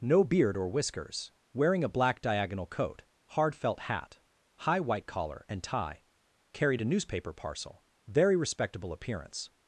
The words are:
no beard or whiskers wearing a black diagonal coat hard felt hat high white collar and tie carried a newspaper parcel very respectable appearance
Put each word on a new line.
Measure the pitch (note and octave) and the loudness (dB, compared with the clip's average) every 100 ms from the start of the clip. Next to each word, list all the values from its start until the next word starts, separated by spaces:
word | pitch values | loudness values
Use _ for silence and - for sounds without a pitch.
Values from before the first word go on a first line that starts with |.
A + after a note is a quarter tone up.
no | A#2+ F3 | 6 4
beard | D#3 E3+ A2+ F#2+ | 6 4 4 2
or | F#2 | -2
whiskers | B2+ - - D2 - - _ _ | -2 -2 -6 -10 -10 -12 _ _
wearing | A#2+ D3+ F#3 | 2 2 4
a | C3+ | 0
black | B2+ B2+ A#2+ | 2 2 2
diagonal | A#2+ G#2 G2 F#2+ | 0 0 0 -4
coat | E2+ - G2+ - _ _ _ | -6 -4 -4 -4 _ _ _
hard | - D#3 | 0 0
felt | - B2 G2+ | 0 -2 -2
hat | - G#2 - - _ _ _ _ | -4 -4 -4 -20 _ _ _ _
high | - F#3 | 0 0
white | C#3 G#2 | 2 -2
collar | - F#2+ D#2 - - | -2 -4 -4 -6 -8
and | G2+ | -8
tie | - B2+ D#2+ - _ _ _ _ _ | -4 -4 -4 -8 _ _ _ _ _
carried | - C#3+ B2 | 0 2 2
a | |
newspaper | A2 G3 - F2+ E2+ | 0 0 -2 -6 -6
parcel | D#2 D#2+ D2 - - _ _ - | -10 -10 -8 -12 -16 _ _ -2
very | G#2 F#3+ F#3 | 2 4 4
respectable | B2+ - A2 G2+ F#2 | 0 -2 -4 -4 -8
appearance | D#2 - G2 C#2 - - _ | -8 -6 -6 -8 -12 -14 _